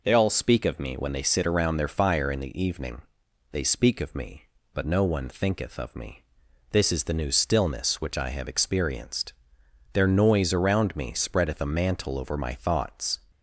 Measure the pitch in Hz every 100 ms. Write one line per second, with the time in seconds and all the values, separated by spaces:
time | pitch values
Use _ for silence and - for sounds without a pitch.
0 | - 117 107 - - 120 85 - 69 64
1 | 71 69 69 - 85 85 82 78 73 -
2 | 98 82 69 69 67 80 92 87 65 58
3 | - _ _ _ _ 73 65 - 123 -
4 | 71 69 65 - _ _ _ 76 76 90
5 | 98 76 67 - 98 92 - - 62 -
6 | 55 - _ _ _ _ _ 107 98 82
7 | - 80 73 - - 107 90 67 - -
8 | 76 - 67 69 65 - - 95 82 62
9 | 57 - - _ _ _ _ _ - 98
10 | 95 95 110 104 90 90 95 107 104 -
11 | 62 - - 92 82 78 71 80 92 92
12 | - 67 65 73 65 67 - 80 - -
13 | - - _ _